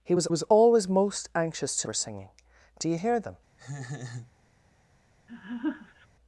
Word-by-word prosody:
He 175 - +1
was 175 -1 +3
was 165 -1 -1
always 220 0 +6
most 195 +1 0
anxious 160 -4 -2
to - - 0
were 110 - -8
singing. 100 -4 -5 0.5
"Do 160 - -2
you 165 - -1
hear 235 +6 0
them?" 90 - -13
170 Hz, 125 wpm, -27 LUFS, 155-210 Hz, 0.5 s, always